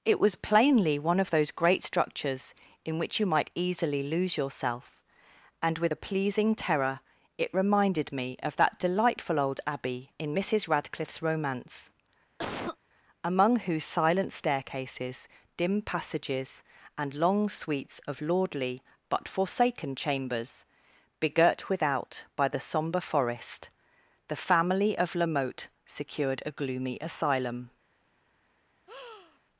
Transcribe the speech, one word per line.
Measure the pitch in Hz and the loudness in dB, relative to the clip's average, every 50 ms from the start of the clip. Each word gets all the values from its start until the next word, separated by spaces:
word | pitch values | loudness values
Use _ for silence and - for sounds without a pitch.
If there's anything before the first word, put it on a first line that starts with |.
| _ | _
It | 220 208 - | 2 2 4
was | - 214 - | 4 2 2
plainly | _ - - 214 214 247 285 285 226 185 160 147 | _ -2 4 6 6 6 8 6 6 6 4 2
one | 143 143 160 175 190 | 2 2 2 2 2
of | 185 - | 2 4
those | - 156 151 147 | 4 2 2 2
great | - - 165 170 190 - - | 0 2 4 4 4 2 0
structures | - - 180 143 - - - - 143 131 131 - - - - - - - _ _ | -2 0 0 0 0 -2 -4 -4 -4 -4 -4 -6 -10 -12 -16 -20 -20 -20 _ _
in | 160 160 | -4 -2
which | 160 165 - - - | -2 -2 -2 -2 0
you | 214 | 0
might | 185 160 151 - - _ | 2 2 2 0 0 _
easily | 165 180 180 180 - 175 151 143 139 | -4 -2 -2 0 0 0 0 0 -2
lose | 139 143 156 170 185 180 - | -2 0 0 0 0 0 0
yourself, | - 139 139 - - - 127 117 123 - - _ _ _ _ _ _ _ - - - - - _ _ | -2 -2 -2 -4 -4 -2 -2 -2 -4 -10 -18 _ _ _ _ _ _ _ -20 -20 -20 -20 -20 _ _
and | - 165 160 | -2 -2 0
with | 156 165 165 | 2 0 0
a | - | 0
pleasing | - - - 202 190 196 202 196 214 208 220 220 | -4 -6 -2 -2 0 0 2 2 2 2 2 2
terror | - - - 165 143 135 131 135 131 _ _ _ _ _ _ _ | 0 0 0 2 2 2 0 -2 -6 _ _ _ _ _ _ _
it | - 160 - | -4 -4 0
reminded | - 185 190 202 208 202 202 196 180 160 139 - | 0 0 2 4 4 4 4 2 2 0 -2 -2
me | 147 135 123 127 127 - | -4 -6 -6 -6 -6 -6
of | - 151 - | -6 -6 2
that | - 165 - - _ | 2 2 2 2 _
delightful | - 180 180 202 220 240 - - - - 165 147 | -2 0 2 2 2 2 0 -2 -4 -2 0 0
old | 139 135 135 - - | 2 0 -2 -4 -6
abbey | - 147 139 - 127 123 123 131 - _ | -6 -6 -4 -6 -6 -6 -6 -10 -14 _
in | - 160 147 147 | -8 -6 -4 -2
Missus | 185 196 - 220 214 - | -2 -2 0 -2 -2 0
Radcliffe's | 165 156 147 - - - - 156 - - - | 0 0 0 0 -4 -8 -8 -6 -6 -6 -4
romance, | 160 160 160 160 151 139 131 123 - - - - - - _ _ _ _ _ _ _ _ _ _ - - - - - 339 - _ _ _ _ _ _ _ _ _ - | -2 -2 0 0 -2 -2 -4 -4 -8 -10 -12 -12 -12 -14 _ _ _ _ _ _ _ _ _ _ -8 -8 -6 -6 -8 -8 -10 _ _ _ _ _ _ _ _ _ -4
among | 175 180 190 196 226 247 | 0 6 6 6 6 6
whose | 220 - 185 165 156 - | 2 2 0 0 0 -2
silent | - - 175 160 160 180 190 185 - | -2 0 4 4 6 4 4 0 -2
staircases, | - - - 160 143 135 127 - - 131 131 127 - - 131 127 127 - - - - - _ _ _ | -6 -2 0 0 0 0 -2 -6 -8 -8 -6 -6 -6 -6 -6 -6 -6 -8 -12 -14 -18 -20 _ _ _
dim | - 170 180 196 208 | -2 0 2 2 0
passages, | 208 - - 170 - - - 147 - - 135 131 131 - - - _ _ - - - - _ | -2 -2 -4 -4 -4 -4 -6 -6 -4 -2 -4 -4 -4 -6 -10 -14 _ _ -20 -20 -20 -16 _
and | - 147 139 135 | -6 -6 -6 -2
long | 147 160 180 196 208 208 202 | 0 2 2 2 2 0 -2
suites | - - - - 147 139 - - - - - | -4 -6 -4 -2 -2 -2 -4 -8 -14 -10 -8
of | - 135 - | -8 -6 -4
lordly, | 151 156 175 185 185 180 - 143 131 127 123 127 _ _ _ _ _ _ | -2 0 2 2 0 0 -2 -4 -4 -4 -4 -8 _ _ _ _ _ _
but | - - - | -2 -2 -2
forsaken | - - 196 190 185 - - 240 247 - - - 139 135 | -4 -2 -2 -2 -2 2 2 2 2 2 -4 -6 -6 -6
chambers, | - - 151 143 135 135 123 123 113 117 - - - - _ _ _ _ _ _ _ _ _ _ _ | -4 -2 -2 -2 -2 -2 -2 -2 -4 -4 -4 -8 -10 -10 _ _ _ _ _ _ _ _ _ _ _
begirt | - 151 - 170 165 175 - - - - | -4 0 4 6 6 6 6 2 -2 -4
without | 190 180 160 143 139 117 - _ - - - _ _ | 0 2 2 2 2 0 -2 _ -10 -12 -12 _ _
by | - 139 | 0 0
the | 135 - 135 | 0 0 -4
sombre | - - - 156 160 165 165 180 | -4 -2 -2 0 0 0 -2 -2
forest, | - - - 147 127 120 120 117 - - - - - - _ _ _ _ _ _ _ _ _ _ _ | -2 0 2 2 2 2 -2 -4 -8 -10 -10 -10 -14 -18 _ _ _ _ _ _ _ _ _ _ _
the | - 151 | -8 -8
family | - - - 185 165 170 180 185 190 202 220 - | -6 2 4 4 4 4 2 2 2 2 0 2
of | - 180 165 - | 0 -2 -2 0
La | 175 170 | 0 0
Mote | 165 160 139 135 123 - - - - _ _ _ | 2 2 0 -2 -2 -4 -8 -12 -12 _ _ _
secured | - - - - - - - 143 135 135 123 - | -14 -10 -8 -8 -8 -4 -2 -2 -2 -2 -4 -6
a | 151 | -10
gloomy | 135 - 147 131 127 127 131 131 127 - | -6 -4 -4 -4 -2 -4 -4 -4 -4 -6
asylum. | - 170 - - 170 151 135 131 127 120 123 123 123 120 _ _ _ _ _ _ _ _ _ _ _ _ _ _ _ _ _ _ _ _ _ _ _ - 453 554 523 480 440 403 359 320 302 294 _ _ _ | -6 -6 -2 0 0 2 2 0 0 -4 -6 -6 -10 -12 _ _ _ _ _ _ _ _ _ _ _ _ _ _ _ _ _ _ _ _ _ _ _ -20 -18 -16 -16 -16 -18 -20 -20 _ _ _ _ _ _